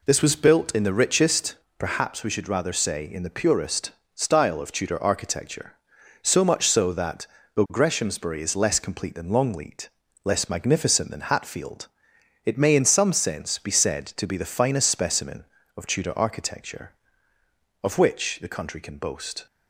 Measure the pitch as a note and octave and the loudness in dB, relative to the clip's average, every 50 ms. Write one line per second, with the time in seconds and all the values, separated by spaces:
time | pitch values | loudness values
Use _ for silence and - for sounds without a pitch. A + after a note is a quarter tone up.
0 | _ - C#3 - - D3 D3 - - D3+ D#3+ E3 - - - A2 G#2 G2+ F#2+ G#2+ | _ 4 4 6 6 2 2 6 8 8 8 8 4 0 -2 0 0 2 4 4
1 | B2 - - - D#3 D#3 - - - - - _ _ _ _ _ - - - - | 2 4 4 2 4 4 4 0 -2 -4 -10 _ _ _ _ _ -6 -4 0 0
2 | C3 - - - - A2 - A2 E2+ F2 G2+ F#2 E2+ F2+ F2+ - - F2+ D#2 D2+ | -2 -2 -2 -6 -4 -4 -4 -4 -4 -2 -2 -2 -2 -2 -2 -2 -2 -2 -2 -4
3 | D2+ D2 - F#2 F2 E2+ _ - - E3+ C#3+ F#2 D2+ - - - - - _ _ | -6 -8 -8 -8 -8 -8 _ 0 2 4 4 2 0 -2 -4 -6 -6 -8 _ _
4 | _ _ _ - - - D#3+ D#3 C#3+ G2+ E2 D2 C#2+ - - - G2 - F2 - | _ _ _ -6 0 2 4 4 4 2 0 -4 -8 -6 -6 -6 -4 -4 -4 0
5 | - G2+ G2 - - - - D2+ - - - - - - _ _ _ _ _ _ | 2 2 0 0 -2 -6 -6 -8 -6 -10 -12 -14 -14 -16 _ _ _ _ _ _
6 | - - _ _ - - - F#3 F#3+ F3+ E3 - - - - A2+ F#2+ F2+ F2+ F2+ | -20 -20 _ _ -2 2 4 4 6 4 4 2 2 2 4 4 2 2 0 -2
7 | F2 E2 - - - _ _ - _ _ _ G#2+ G#2 - - A2+ C#3+ E3 - - | -4 -4 -6 -8 -14 _ _ -20 _ _ _ 0 0 2 2 2 2 2 2 -2
8 | A#2 G2+ F#2 - - E2+ D#2+ D2+ D#2+ D#2 - G2 G#2+ G#2+ - - - - F2 - | -4 -4 -4 -6 -6 -6 -6 -4 -4 -4 0 0 0 2 0 0 -2 -4 -8 -6
9 | - - - - E2+ F2 G#2 B2 C#3 B2+ G2 D#2 - - _ - - - _ _ | -8 -8 -8 -10 -6 0 0 2 2 0 -2 -6 -10 -12 _ -16 -18 -18 _ _
10 | _ _ _ _ _ G2 F#2+ - - - E2 E2+ - A#2+ D3+ E3 - - - - | _ _ _ _ _ 0 0 0 0 -2 -4 -2 2 2 2 4 4 2 2 2
11 | F2 - - D2 - - - - - - - F2 C#2+ - - - - _ _ _ | 0 -4 -10 -12 -2 0 0 0 0 -6 -10 -10 -10 -10 -12 -14 -16 _ _ _
12 | _ _ _ _ _ _ _ _ _ A2+ A2 C3+ D3 D3+ D3+ C#3 C3 - - - | _ _ _ _ _ _ _ _ _ -4 0 2 4 4 4 4 4 4 4 4
13 | G3+ G3 E3 - - - D#2 D2+ - - - - _ G#2 - - - G#2 D2+ D2 | 4 2 2 0 -2 -2 -4 -6 -6 -6 -6 -6 _ 0 2 2 2 2 0 -2
14 | C#2+ - - - - E2+ F#2+ F2 E2+ - - - B2 C3 C#3 C#3 C3+ - - - | -8 -8 -8 -6 -4 -4 -4 -4 -4 -6 0 0 0 2 2 2 2 0 0 0
15 | F2+ D#2+ - - - C#2 C#2 - - _ _ _ _ _ _ - F#2 - - F#2+ | -2 -2 0 -2 -4 -4 -12 -14 -16 _ _ _ _ _ _ -14 -6 -4 -4 -4
16 | F2+ F2+ - - A2 A2+ - - - - - - - - - - - - _ _ | -4 -4 -2 -2 -2 -2 -2 -6 -8 -8 -8 -8 -14 -14 -14 -14 -16 -18 _ _
17 | _ _ _ _ _ _ _ _ _ _ _ _ _ _ _ _ - G2+ - - | _ _ _ _ _ _ _ _ _ _ _ _ _ _ _ _ -4 -2 4 4
18 | F3+ A#2+ - - - - - - - - - - F2 D#2 - D#2 - - D2 C#2+ | 4 4 4 -2 -6 -6 -6 -6 -10 -10 -8 -8 -8 -8 -8 -12 -12 -12 -10 -6
19 | - D#2+ C2 - - - - - - _ _ _ _ | -6 -6 -6 -6 -10 -10 -10 -12 -14 _ _ _ _